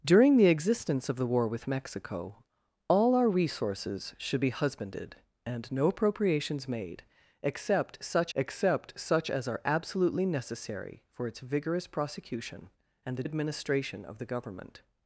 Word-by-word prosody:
During 250 +10 +9
the 205 -5 +10
existence 160 - +2
of 135 - -1
the 130 -1 0
war 120 -1 +3
with 115 +3 -6
Mexico 100 -8 -6 0.4
all 210 +9 +6
our 250 -2 +6
resources 105 - -2
should 135 - -2
be 135 - +4
husbanded, 120 -7 -4 0.3
and 120 +1 -7
no 135 +4 +3
appropriations 175 -9 +1
made 110 -9 -6 0.4
except - - -1
such 170 0 +1
except 165 +7 0
such 160 -1 +1
as 135 -2 -2
are 115 - -4
absolutely 175 +5 +1
necessary 130 -9 -5
for 120 - -5
its 115 - -10
vigorous 150 +7 -2
prosecution 145 -5 -7 0.4
and 130 0 -5
the 130 - -4
administration 150 -7 -3
of 105 - -14
the 125 - -8
Government. 120 -6 -9
140 Hz, 145 wpm, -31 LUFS, 120-170 Hz, 0.4 s, the